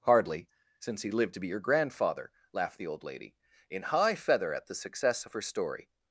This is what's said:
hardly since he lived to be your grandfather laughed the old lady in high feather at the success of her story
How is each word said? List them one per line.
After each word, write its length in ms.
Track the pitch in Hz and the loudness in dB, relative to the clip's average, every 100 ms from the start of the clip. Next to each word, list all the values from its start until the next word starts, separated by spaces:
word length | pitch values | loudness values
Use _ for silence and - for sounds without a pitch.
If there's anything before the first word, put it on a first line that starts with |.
hardly 440 | - 120 82 80 - _ _ _ | 8 6 6 -6 -8 _ _ _
since 240 | - 104 | -8 -6
he 80 | 107 | -2
lived 240 | 110 104 | 0 0
to 60 | 92 | -2
be 80 | 92 | -6
your 120 | 101 | -4
grandfather 720 | 120 147 143 - 92 71 - _ _ | 2 2 2 0 0 0 -10 _ _
laughed 240 | 95 87 - | -4 -4 -4
the 80 | |
old 180 | 85 76 | -8 -6
lady 320 | 73 67 52 _ _ _ _ | -8 -12 -14 _ _ _ _
in 140 | 95 | -8
high 320 | - 156 220 | -2 2 2
feather 400 | 185 - 120 87 | 0 4 4 4
at 140 | 71 - | -4 -6
the 80 | |
success 500 | 92 95 - 127 120 | -10 -8 0 0 0
of 80 | - | -6
her 80 | 110 | -6
story 480 | - - 82 67 - _ _ | -4 -2 -2 -4 -12 _ _